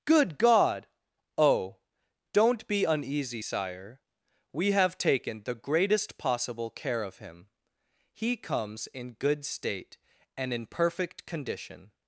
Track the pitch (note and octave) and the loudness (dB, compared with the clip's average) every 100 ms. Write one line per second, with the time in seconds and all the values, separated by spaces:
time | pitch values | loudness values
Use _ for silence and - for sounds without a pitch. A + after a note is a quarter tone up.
0 | - D#4 A3+ D3 A#3 A3+ C#3+ G2 - _ | 6 4 4 4 6 6 4 0 -8 _
1 | _ _ _ - D3+ A#2 F#2+ - _ _ | _ _ _ 4 4 4 0 -10 _ _
2 | _ _ _ G3+ A3+ A#3 - G3+ E3 D3+ | _ _ _ 2 4 2 -2 0 0 0
3 | C3 D3 C3 A#2+ - G#2+ F#2+ F2+ G2 C3 | -2 -4 -4 -8 -4 -4 -4 -8 -14 -18
4 | _ _ _ _ _ D3+ G3+ G3 F#3 - | _ _ _ _ _ -2 0 2 2 2
5 | E3+ C3+ - A2 G#2+ A#2+ - D#3+ F#3+ G#3 | 2 2 0 -8 -8 -8 -2 0 2 0
6 | - - D3 A#2+ - A#2 A2+ - C#3+ A#2 | -2 -6 -2 -2 -4 -6 -8 -6 -4 -4
7 | G2+ - G2 E2+ G2+ _ _ _ _ _ | -4 -10 -16 -16 -20 _ _ _ _ _
8 | _ _ A3+ A#3 - C3+ G#2 A2 - C3+ | _ _ -4 -4 -2 -4 -4 -8 -12 -10
9 | B2 A2+ C#3 D3+ C#3 - A#2 G2 - - | -12 -2 0 0 -4 -6 -4 -6 -8 -20
10 | _ _ _ - C3 A#2+ A2+ - E3+ - | _ _ _ -8 -4 -4 -6 0 0 0
11 | F3 - - D#3+ A#2+ G2 - E2+ F#2+ _ | -6 -8 -10 -8 -6 -8 -10 -16 -18 _